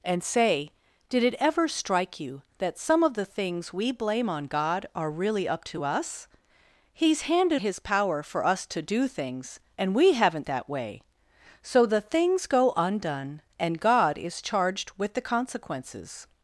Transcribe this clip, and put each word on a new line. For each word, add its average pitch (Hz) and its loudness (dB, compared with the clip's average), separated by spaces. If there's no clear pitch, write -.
And 180 -2
say, 180 2
did 247 2
it 240 2
ever 320 2
strike - -2
you 139 -10
that 180 -4
some 330 4
of 302 2
the 208 -2
things 175 -6
we 214 -2
blame 226 -2
on 147 -4
God 156 -2
are 156 -4
really 190 -2
up 165 -4
to - -8
us? 156 -4
He's 311 2
handed 339 2
His 202 -2
power 196 0
for - -4
us 185 2
to 160 -6
do 226 0
things, 131 -8
and 190 0
we 349 8
haven't 170 2
that 135 -4
way; 127 -6
so 240 4
the 214 2
things 349 2
go 254 4
undone 160 -2
and 165 -2
God 214 4
is - -8
charged 190 -2
with 202 -4
the - -2
consequences." - -6